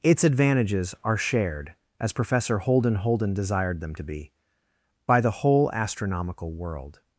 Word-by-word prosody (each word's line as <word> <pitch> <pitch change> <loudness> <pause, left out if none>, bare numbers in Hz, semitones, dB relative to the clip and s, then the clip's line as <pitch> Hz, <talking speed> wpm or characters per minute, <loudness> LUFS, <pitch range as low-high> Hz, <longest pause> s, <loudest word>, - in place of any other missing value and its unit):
Its 165 0 +6
advantages 125 - +2
are 110 0 0
shared, 85 - -2 0.2
as 115 - -1
Professor 120 +1 0
Holden 120 +3 +2
Holden 110 -1 -1
desired 95 -4 -2
them 80 -1 -9
to - - -11
be, 75 +1 -11 0.7
by 125 0 +6
the 120 0 -1
whole 140 +1 +5
astronomical 90 -6 -5
world. 80 -4 -11
105 Hz, 140 wpm, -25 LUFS, 90-120 Hz, 0.7 s, Its